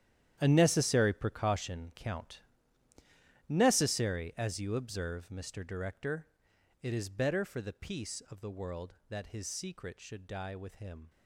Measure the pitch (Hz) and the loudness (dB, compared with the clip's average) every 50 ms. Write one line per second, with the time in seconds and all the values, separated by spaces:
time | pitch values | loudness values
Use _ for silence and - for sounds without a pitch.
0 | _ _ _ _ _ _ _ _ 143 143 143 160 170 160 - 160 139 - - 123 | _ _ _ _ _ _ _ _ 6 8 10 10 8 8 6 4 2 4 6 6
1 | 110 104 98 - - 107 - - - 107 104 92 - - 90 85 82 85 - - | 6 6 4 2 -4 -4 -2 0 0 2 2 0 -2 -6 -8 -8 -8 -12 -14 -8
2 | - - 90 82 - _ - - _ _ _ _ _ _ _ _ _ _ _ - | -6 -6 -6 -6 -8 _ -20 -20 _ _ _ _ _ _ _ _ _ _ _ -20
3 | _ _ _ _ _ _ _ _ _ - 143 170 233 262 226 - 160 - - - | _ _ _ _ _ _ _ _ _ -2 2 6 6 6 6 6 2 2 2 0
4 | 120 104 92 87 82 85 - - 113 110 87 95 101 101 107 131 127 113 98 98 | 0 0 0 -2 -4 -6 -4 -4 -4 -4 -2 -4 -4 -2 -2 -2 -4 -4 -6 -4
5 | 87 85 85 87 85 - 98 92 90 - - 101 90 82 95 90 92 95 - _ | -4 -4 -4 -8 -10 -10 -10 -10 -10 -8 -8 -10 -8 -6 -6 -4 -4 -6 -6 _
6 | - 139 151 160 156 _ _ _ _ _ _ _ _ _ _ _ - 127 117 113 | -6 -4 -4 -6 -8 _ _ _ _ _ _ _ _ _ _ _ -6 -4 -4 -4
7 | 101 98 98 101 127 143 160 190 202 - - 127 101 101 - _ - - 202 156 | -4 0 2 2 4 4 2 2 -2 -2 -6 -6 -6 -6 -8 _ -8 -8 -6 -6
8 | 107 - - - - - 110 98 - 104 95 95 98 90 87 85 90 92 - _ | -6 -6 -8 -10 -10 -14 -14 -10 -8 -8 -6 -6 -6 -4 -4 -6 -8 -10 -12 _
9 | _ _ 107 104 95 - - 110 95 - - - - 190 175 - - 92 - - | _ _ -8 -8 -8 -8 -8 -8 -6 -6 -6 -6 -8 -8 -10 -10 -12 -12 -12 -12
10 | - - 113 101 95 - 104 95 95 95 98 92 98 92 - - 104 95 85 80 | -14 -14 -14 -14 -10 -8 -8 -6 -6 -6 -8 -8 -10 -12 -12 -12 -12 -10 -10 -12
11 | 80 80 _ _ _ | -14 -18 _ _ _